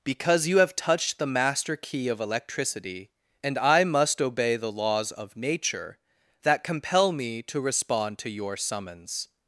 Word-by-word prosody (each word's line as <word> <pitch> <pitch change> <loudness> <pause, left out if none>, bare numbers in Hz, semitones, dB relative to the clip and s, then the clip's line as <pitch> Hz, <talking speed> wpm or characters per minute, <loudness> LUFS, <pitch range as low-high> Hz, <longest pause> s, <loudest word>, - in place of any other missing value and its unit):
"Because 165 +5 +2
you 185 +2 +4
have 185 0 +6
touched 165 -1 +1
the 150 - -1
Master 135 +4 +1
Key 140 -3 -6
of 120 -2 -2
Electricity, 110 -4 -4 0.3
and 140 0 -2
I 160 +4 +7
must 150 -3 +2
obey 120 -2 +1
the 115 -1 -5
laws 110 0 -1
of 105 -1 -13
nature 140 +9 -3 0.4
that 150 0 +4
compel 180 +3 +2
me 115 -7 -5
to 145 +4 -5
respond 110 -5 0
to - - -7
your 100 -2 -7
summons." 90 -5 -5
130 Hz, 160 wpm, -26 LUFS, 110-155 Hz, 0.4 s, I